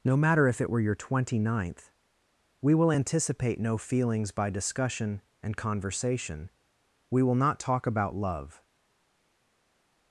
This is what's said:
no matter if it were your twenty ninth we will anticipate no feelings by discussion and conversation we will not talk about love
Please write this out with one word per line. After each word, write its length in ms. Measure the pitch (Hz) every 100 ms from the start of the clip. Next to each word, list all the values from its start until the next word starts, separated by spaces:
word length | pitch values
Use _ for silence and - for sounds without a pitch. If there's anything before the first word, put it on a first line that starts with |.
no 140 | 127 135
matter 300 | 156 160 135
if 140 | 117
it 80 | 120
were 100 | 117
your 160 | 107
twenty 440 | 101 - 131 123 113
ninth 520 | 107 117 87 - - _ _ _ _ _ _ _
we 120 | 139
will 180 | 160 165
anticipate 680 | 143 131 165 - 131 123 -
no 180 | 113 110
feelings 540 | - 127 120 110 104
by 180 | - 104
discussion 720 | 98 - - 127 - 110 101 _ _
and 140 | 104 110
conversation 920 | 113 104 95 - 123 127 - 76 82 _ _ _ _ _ _
we 120 | 127
will 120 | 127
not 240 | 123 143 151
talk 280 | - 127 127
about 280 | 107 101
love 480 | 95 101 80 71 - _ _ _ _ _ _ _ _ _ _ _ _ _ _ _